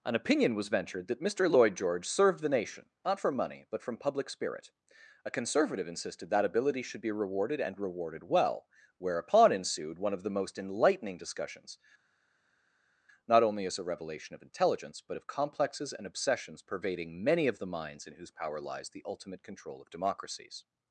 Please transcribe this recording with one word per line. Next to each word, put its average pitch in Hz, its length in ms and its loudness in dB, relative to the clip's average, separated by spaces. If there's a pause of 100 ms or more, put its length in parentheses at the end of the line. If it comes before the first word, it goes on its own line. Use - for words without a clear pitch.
An 117 120 -2
opinion 220 400 4
was 101 140 -2
ventured 92 380 -2
that 120 140 -4
Mister 185 260 2
Lloyd 113 300 8
George 90 320 0
served 196 300 4
the 151 100 -2
nation, - 400 -2 (160)
not 196 140 0
for 185 120 2
money 78 380 -4
but - 140 -6
from 117 180 -6
public 139 300 -2
spirit; - 400 -6 (520)
a - 60 -8
conservative 123 580 0
insisted 85 440 -8
that 104 120 4
ability 127 380 2
should 120 200 -10
be 113 100 -2
rewarded 101 500 0
and 98 160 -4
rewarded 87 460 -6
well; 101 420 2 (320)
whereupon 92 540 6
ensued 85 480 -2
one 101 120 0
of 92 120 -6
the 101 100 -2
most 98 240 -2
enlightening 101 600 0
discussions, - 580 -10 (1500)
not 117 160 8
only 104 200 0
as 90 140 -4
a 95 60 -6
revelation 80 500 -8
of 71 80 -18
intelligence, 78 640 -2
but 87 100 -6
of 82 120 -8
complexes 131 680 -4
and 101 140 -10
obsessions 90 560 -4
pervading 87 600 -6
many 156 240 2
of 113 120 0
the 101 80 -8
minds 78 400 -8
in 76 80 -16
whose 87 160 -16
power 78 280 -6
lies 69 300 -8
the - 160 -16
ultimate 95 380 -10
control 71 400 -14
of - 80 -20
democracies. - 720 -6 (260)